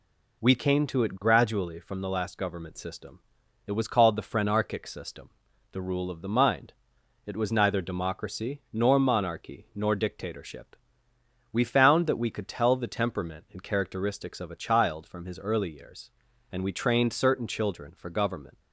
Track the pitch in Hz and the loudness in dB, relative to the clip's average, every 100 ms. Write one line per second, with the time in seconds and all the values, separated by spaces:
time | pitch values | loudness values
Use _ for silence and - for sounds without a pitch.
0 | _ _ _ _ 117 131 143 143 147 135 | _ _ _ _ 2 4 2 2 2 0
1 | 110 95 107 113 117 104 90 82 - 95 | -2 0 4 4 4 0 -2 -6 -8 -6
2 | 95 92 90 - 92 85 80 - 85 - | -2 -2 -4 -6 -6 -6 -12 -10 -10 -10
3 | 71 - _ _ _ _ - 104 113 123 | -16 -20 _ _ _ _ -4 -4 0 6
4 | 113 104 - 113 104 110 - 98 - - | 6 6 -2 0 2 2 0 -6 -8 -12
5 | 71 - 67 _ _ _ _ 95 92 90 | -12 -14 -20 _ _ _ _ -8 -4 -2
6 | 90 82 95 110 135 78 - _ _ _ | -4 -6 -2 2 2 0 -10 _ _ _
7 | _ _ - 101 104 110 101 95 92 90 | _ _ -10 -4 0 4 4 2 -2 -2
8 | 92 - 104 - 113 147 _ 110 120 139 | -2 -4 -8 -6 -6 -8 _ 2 4 6
9 | 135 113 92 82 - 71 - 104 104 104 | 4 2 0 -6 -12 -16 -12 -2 0 2
10 | 107 - 90 78 - - - - _ _ | 0 -2 -10 -10 -12 -14 -16 -20 _ _
11 | _ _ _ _ _ 117 120 139 135 165 | _ _ _ _ _ 0 2 6 6 6
12 | 156 - 117 110 95 - 120 127 120 - | 2 0 -2 -4 -10 0 2 2 -2 -2
13 | 120 107 85 78 _ 95 - 101 95 95 | -2 -2 -6 -10 _ -16 -2 -2 -2 -2
14 | 101 - 95 - 85 82 - 117 98 80 | -4 -4 -12 -10 -12 -10 0 2 2 -2
15 | - 90 87 87 98 110 92 73 62 - | -10 -12 -10 -8 -2 0 -2 -6 -18 -20
16 | - _ _ _ _ 95 95 92 127 120 | -20 _ _ _ _ -4 -4 -2 2 2
17 | 120 - 131 131 113 - 107 92 73 - | 2 2 2 2 -4 -2 -2 -2 -14 -14
18 | 90 87 101 87 65 _ _ | -6 -2 -2 -2 -12 _ _